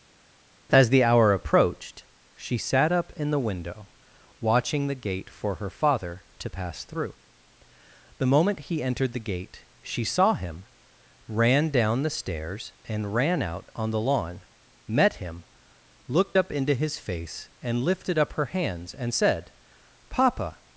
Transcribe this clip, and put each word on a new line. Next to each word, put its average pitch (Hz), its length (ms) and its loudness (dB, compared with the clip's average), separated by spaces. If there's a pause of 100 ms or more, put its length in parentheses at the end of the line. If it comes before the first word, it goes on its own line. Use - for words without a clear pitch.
(720)
As 131 160 8
the 127 140 6
hour 117 300 8
approached, - 720 2 (280)
she - 240 -6
sat 143 360 2
up 175 240 -2
in 151 140 -2
the 147 100 0
window, 95 460 -4 (520)
watching 123 480 0
the 139 80 -4
gate 95 340 -6
for 101 260 -4
her 98 160 -6
father 107 520 -2 (160)
to 117 100 -8
pass 90 360 -8
through. 151 300 -8 (1040)
The 131 80 0
moment 170 340 2
he 160 200 -4
entered 127 320 -2
the 127 60 -6
gate 98 460 -8 (180)
she - 220 -4
saw 190 300 2
him, 90 300 -8 (600)
ran 123 440 2
down 120 320 2
the 156 80 -2
stairs 82 640 -8 (140)
and 107 280 -4
ran 147 260 2
out 87 340 -6
on 110 160 -2
the 110 100 0
lawn, 95 400 -2 (460)
met 151 280 2
him, 85 280 -10 (640)
looked 180 320 0
up 185 140 2
into 139 240 0
his 147 240 -4
face - 500 -8 (140)
and 120 200 -2
lifted 175 360 -2
up 147 160 0
her 147 120 -2
hands 95 460 -4
and 120 220 -4
said, 107 380 0 (580)
"Papa." 110 480 0 (180)